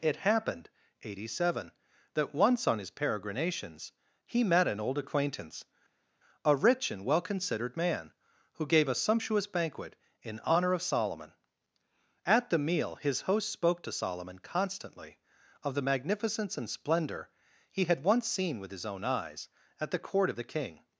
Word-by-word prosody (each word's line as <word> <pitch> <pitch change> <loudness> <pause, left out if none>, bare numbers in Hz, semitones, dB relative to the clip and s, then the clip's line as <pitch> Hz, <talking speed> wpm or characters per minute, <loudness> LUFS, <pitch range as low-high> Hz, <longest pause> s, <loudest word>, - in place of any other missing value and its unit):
It 155 -2 +2
happened 210 - +1 0.3
(eighty 105 - -6
seven) 175 0 0 0.4
that 150 -1 0
once 225 - +4
on 115 - +2
his 95 -3 -7
peregrinations 105 - -3 0.3
he 240 0 +2
met 180 -1 +5
an 105 - -1
old 130 +6 -2
acquaintance, 140 - -3 0.8
a 150 -1 +6
rich 245 - +4
and 95 0 -8
well 155 +6 +4
considered 175 - -3
man, 165 - -1 0.4
who 155 - -4
gave 155 -2 +6
a 130 - +1
sumptuous 215 -2 +2
banquet 170 -6 -3 0.3
in 110 0 -8
honor 180 +3 +3
of 180 - 0
Solomon. 180 - -1 0.9
At 240 +2 +5
the 165 - +4
meal 155 +2 0
his 140 -3 -1
host 210 +2 +1
spoke 175 -4 +1
to - - -6
Solomon 90 0 -5
constantly 190 - -5 0.4
of 140 -2 -3
the 140 -1 -1
magnificence 205 - 0
and 115 - -4
splendor 160 +4 -1 0.4
he 190 - +1
had 170 -5 +1
once 225 +4 +4
seen 180 - -1
with 95 0 -11
his 95 +3 -7
own 100 0 -6
eyes 125 -5 -3 0.3
at - - -4
the - - 0
court 195 -1 +1
of - - -4
the 120 - -5
king. 125 - -5
160 Hz, 165 wpm, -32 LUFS, 120-190 Hz, 0.9 s, a